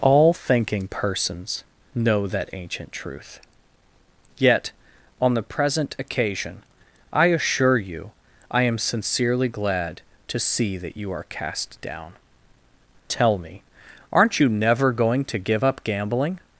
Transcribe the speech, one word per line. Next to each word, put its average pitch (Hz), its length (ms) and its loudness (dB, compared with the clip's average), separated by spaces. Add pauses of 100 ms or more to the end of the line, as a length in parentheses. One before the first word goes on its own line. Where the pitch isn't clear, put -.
All 147 320 6
thinking 107 540 0
persons - 760 -4 (300)
know 110 340 2
that 95 260 -4
ancient 87 380 -10
truth. - 480 -12 (960)
Yet, 127 340 4 (500)
on 123 140 2
the 113 80 -2
present 147 560 -2
occasion, 98 640 -4 (500)
I 160 140 4
assure 135 500 2
you, 92 320 -6 (400)
I 123 140 2
am 117 160 0
sincerely 123 680 -2
glad 92 520 -2 (280)
to 120 100 -4
see 101 380 -2
that 87 200 -8
you 101 140 -6
are 82 180 -8
cast - 520 -8
down. 82 320 -10 (960)
Tell 110 300 2
me, 85 240 -14 (500)
aren't 214 260 4
you 139 100 6
never 117 440 2
going 120 320 2
to - 140 -4
give 107 260 0
up 135 200 0
gambling?" 117 560 -2 (200)